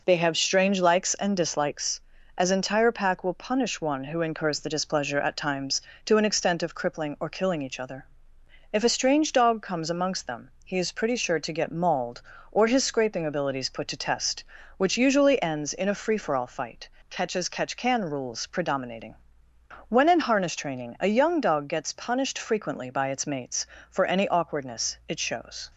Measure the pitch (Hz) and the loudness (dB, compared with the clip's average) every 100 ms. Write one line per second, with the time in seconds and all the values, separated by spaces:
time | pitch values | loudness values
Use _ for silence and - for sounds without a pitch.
0 | - 175 170 160 - 190 190 196 175 180 | 4 4 4 2 2 4 4 4 4 4
1 | - - 202 190 160 - 147 - - - | 2 -2 0 0 0 0 -2 -2 -6 -6
2 | - - - - 185 190 185 208 233 226 | -10 -20 -18 0 2 2 2 4 4 4
3 | 196 185 185 170 - 262 226 - 156 135 | 0 0 -2 -6 -2 0 0 -2 -2 -2
4 | 135 165 160 151 156 143 156 147 - 151 | -4 -2 -2 0 -2 -2 -4 -4 0 -2
5 | 139 143 147 - 147 139 135 - - - | 0 0 -2 -2 -4 -4 -4 -6 -6 -18
6 | - 214 214 - 190 170 170 - 180 170 | 2 4 4 2 0 0 -2 -4 -4 -4
7 | 151 143 160 - 190 165 131 - 127 135 | -6 -4 -8 -2 -2 -2 -4 -8 -10 -12
8 | - - - - - - - 214 233 - | -16 -20 -20 -20 -20 -20 -4 2 2 4
9 | 254 294 302 262 233 226 - 175 160 175 | 4 4 4 4 4 2 -4 -4 -2 -2
10 | 185 180 - 117 123 - - 185 175 - | -2 -4 -8 -10 -12 -20 -6 -4 -2 -2
11 | 226 240 - 160 160 160 147 165 175 143 | -2 0 0 -2 -2 -4 -4 0 2 2
12 | 120 123 - - - 196 226 262 - - | -2 -8 -18 -20 -2 2 4 4 2 0
13 | 220 190 156 143 139 131 127 - 143 151 | 0 0 -2 -2 -2 -2 -4 -6 -8 -6
14 | - 131 - - - - - - 190 - | -4 -2 -2 -6 -12 -20 -20 -4 -2 2
15 | 262 269 277 269 170 151 147 - 190 196 | 4 6 4 4 0 -2 -4 -4 -2 -2
16 | - 214 - 135 123 - 120 - - - | -2 -2 0 -2 -2 -8 -10 -10 -20 -20
17 | _ - 180 185 175 - 156 - 240 247 | _ -6 -4 -2 -4 -4 -6 -2 0 0
18 | 175 143 127 113 - - 160 139 123 113 | 0 -4 -6 -8 -6 -4 -2 -2 -4 -12
19 | 113 - - _ _ _ _ - - 226 | -14 -18 -20 _ _ _ _ -20 2 4
20 | 302 349 240 214 175 - 147 127 120 - | 6 6 4 2 2 -4 -6 -8 -10 -2
21 | 190 220 311 339 214 151 143 160 - - | 2 4 4 2 2 2 0 -4 -4 -10
22 | - 254 269 - - 214 160 135 127 135 | -4 -2 -2 -6 -2 -2 -2 -8 -6 -2
23 | 135 135 - 135 123 - - - - - | -2 -2 -4 -6 -6 -8 -8 -14 -8 0
24 | 185 185 202 175 160 151 131 113 - - | 2 2 2 2 0 -6 -6 -6 -6 -6
25 | - 165 - 120 - - - | -10 -6 -4 -6 -8 -14 -14